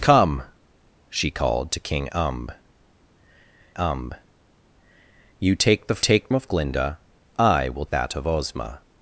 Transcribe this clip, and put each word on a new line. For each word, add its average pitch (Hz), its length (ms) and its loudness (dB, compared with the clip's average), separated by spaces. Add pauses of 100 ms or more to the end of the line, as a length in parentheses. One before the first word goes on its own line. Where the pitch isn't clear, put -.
Come," 92 440 4 (640)
she - 200 -4
called 65 440 -2
to - 60 -6
King 69 320 -4
Umb 65 380 -4 (1300)
Umb, 71 360 -4 (1300)
"you 95 180 2
take - 300 2
the 113 140 -2
take - 340 2
of 131 140 -2
Glinda, 71 520 -2 (380)
I 80 320 2
will 69 200 -6
that 65 260 -4
of 69 120 -4
Ozma." 67 560 -4 (180)